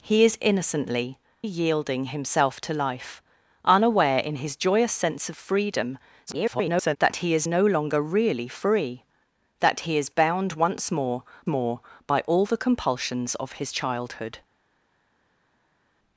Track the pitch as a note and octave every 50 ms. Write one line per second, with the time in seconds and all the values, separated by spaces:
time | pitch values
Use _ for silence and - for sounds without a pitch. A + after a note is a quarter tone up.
0 | _ - G#3+ G#3+ A3+ A3+ - - - G#3+ G3+ F#3+ E3 - - D3+ C3+ - A#2+ A#2+
1 | A#2+ B2+ C3+ _ _ _ _ _ - G#3+ F3+ E3 E3+ E3 D#3 D3+ D3 - C3+ B2+
2 | C3+ B2+ B2+ D3+ C3+ - - D#3+ C#3+ C3+ - - - - D#3 D3+ C#3+ C3+ B2 B2+
3 | - - - - _ _ _ _ _ _ _ _ - - F#3 G3 A3 A#3+ A3 G3
4 | D#3+ C#3 C3+ C3+ - D3+ D3+ C3 B2+ C#3+ C#3 _ - F#3 G3 A3 A#3+ A3+ - -
5 | - E3 - - - - E3 - - - F#3 G3+ G#3 G#3 - - A2 B2 C3+ -
6 | _ _ - - _ - - - G3 A#3 - - G3+ D#3+ E3+ F3+ - E3 D3 _
7 | - - - - F3 F3 D#3+ D#3+ D3+ E3 E3+ F3+ G3+ G#3+ F#3+ D#3 D3+ D3+ D3+ D3
8 | D3+ D#3 F3 G#3+ A#3 A3 D3 A#2 A#2+ C3 - - - G3 A3 G#3+ D#3 B2 B2 B2+
9 | _ _ _ _ _ _ _ _ _ _ _ _ - D#3+ D#3 - - E3+ D#3+ D3
10 | C#3+ - _ - D#3 D#3+ F3 F#3 F#3+ F#3 D#3 D3+ E3 F3 - - - - F3+ D3+
11 | C3+ B2 B2 B2 - - - - _ F3+ D3 C3+ B2 A#2 A#2+ B2 _ - - -
12 | _ - C#3+ C3+ - - E3+ F3+ G3+ - A#3 - - B3+ B3 - - C#3 B2+ A#2+
13 | - - B2 B2 B2 A#2+ - - C3+ - - - C#3+ - - - - C3 B2 A#2+
14 | B2 A#2+ - - A2+ A2+ - - _ _ _ _ _ _ _ _ _ _ _ _
15 | _ _ _ _ _ _ _ _ _ _ _ _ _ _ _ _ _ _ _ _
16 | _ _ _